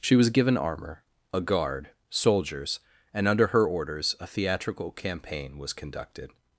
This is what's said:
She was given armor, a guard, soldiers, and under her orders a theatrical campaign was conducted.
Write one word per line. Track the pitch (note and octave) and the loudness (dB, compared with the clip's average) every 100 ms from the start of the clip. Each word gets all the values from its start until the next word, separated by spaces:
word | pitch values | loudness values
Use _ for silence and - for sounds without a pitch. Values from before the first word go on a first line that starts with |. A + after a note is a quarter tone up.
She | - | 6
was | B2+ A#2 | 6 6
given | B2+ B2+ A#2+ | 4 4 2
armor, | D#2 D#2 D2 - _ _ _ | 0 -4 -10 -14 _ _ _
a | F#2+ | -4
guard, | F2 F#2+ D2 C2+ D2 _ _ | 0 0 0 -4 -10 _ _
soldiers, | - A#2+ G2+ D2+ C#2+ C#2+ - _ _ _ | 2 4 4 0 -8 -8 -8 _ _ _
and | G#2 G2+ | 0 2
under | G#2+ G#2+ | 4 4
her | A#2 | 4
orders | G2+ E2+ D2+ D2+ - - | 4 0 -4 -4 -4 -6
a | G2 | -8
theatrical | - F#2+ F#2 - F#2 E2+ | -4 -2 -2 -4 -6 -10
campaign | - F#2+ F2 - D2+ C#2 C#2 | -6 -8 -8 -8 -8 -8 -10
was | C#2 | -10
conducted. | - D2+ C2+ - - C2 _ _ | -10 -10 -10 -12 -14 -16 _ _